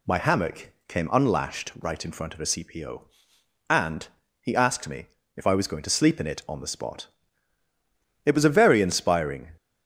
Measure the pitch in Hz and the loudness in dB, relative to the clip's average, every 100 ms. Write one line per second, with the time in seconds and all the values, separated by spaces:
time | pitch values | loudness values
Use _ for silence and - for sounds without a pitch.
0 | - 90 147 160 82 - - _ - 87 | 0 0 2 0 -2 -6 -20 _ -8 -4
1 | 82 123 139 85 69 - - - 82 80 | 0 2 2 0 -2 -8 -12 -10 -8 -8
2 | 80 - 80 - 76 - 82 82 69 60 | -10 -8 -10 -6 -6 -6 -8 -12 -10 -12
3 | _ _ _ _ _ _ _ 156 165 78 | _ _ _ _ _ _ _ 0 0 -6
4 | - _ _ _ - 107 127 - 76 67 | -12 _ _ _ -2 2 2 0 -8 -12
5 | - _ _ - 101 95 98 78 - - | -12 _ _ -4 0 2 0 -6 -4 2
6 | 156 156 76 71 - 73 67 - 58 - | 2 2 -6 -6 -10 -10 -10 -10 -10 -12
7 | - _ _ _ _ _ _ _ _ _ | -18 _ _ _ _ _ _ _ _ _
8 | _ _ - 147 151 170 220 117 92 - | _ _ 0 4 4 6 8 6 4 2
9 | - 85 73 69 - - _ _ | 2 2 0 -6 -12 -20 _ _